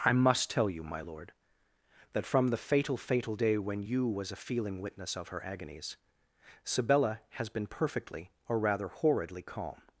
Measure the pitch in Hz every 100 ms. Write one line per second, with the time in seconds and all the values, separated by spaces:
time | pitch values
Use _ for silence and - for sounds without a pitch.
0 | 120 127 127 123 - - 107 82 80 80
1 | 80 80 80 _ _ _ _ _ _ -
2 | - - - 135 127 117 - 143 143 127
3 | - 127 113 107 110 107 101 101 101 127
4 | 127 98 95 98 - 120 104 95 101 -
5 | 90 92 87 90 92 98 78 76 - -
6 | _ _ _ _ - - - - 117 143
7 | 120 110 _ - 113 110 104 - 151 -
8 | - 78 90 _ - 113 104 101 101 -
9 | 156 120 82 90 - - 82 - - _